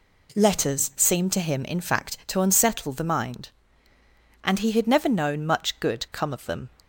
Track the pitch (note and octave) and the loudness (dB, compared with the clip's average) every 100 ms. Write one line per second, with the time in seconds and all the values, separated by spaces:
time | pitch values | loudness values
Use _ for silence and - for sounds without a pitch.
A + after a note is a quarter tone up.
0 | _ _ _ G#3 G#3 - C#3+ C#3 - - | _ _ _ 4 4 4 0 0 -4 0
1 | - F3 F#3 F#3+ E3 C3+ - F3 - - | 2 2 0 0 -2 -4 -2 -6 -2 -2
2 | - - - F#3+ F#3+ - A3+ - D3+ C3 | -2 -14 -4 0 2 4 2 0 -8 -6
3 | E3 D#3 A#2+ A#2+ - _ _ _ _ _ | -2 -2 -2 -10 -16 _ _ _ _ _
4 | _ _ _ _ - G3 A3 A3 A3 C#4+ | _ _ _ _ -2 0 2 2 4 2
5 | D#4+ G3+ D3 D3 D#3 D#3+ - - D3+ A2+ | 4 0 0 -2 0 0 -2 -2 -2 -2
6 | - - D3+ B2+ - E2+ C3 _ | -8 -6 -4 -4 -6 -8 -8 _